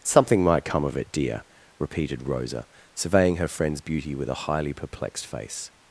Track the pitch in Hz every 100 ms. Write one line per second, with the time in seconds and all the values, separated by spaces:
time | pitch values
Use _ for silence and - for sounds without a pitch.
0 | - 147 131 104 90 80 - 80 71 65
1 | - 78 65 55 - _ - _ 73 -
2 | 71 65 65 64 62 62 58 - - -
3 | 85 98 92 87 80 - 78 73 78 80
4 | 71 67 65 65 - 76 73 71 76 -
5 | - - - 58 - - - _ _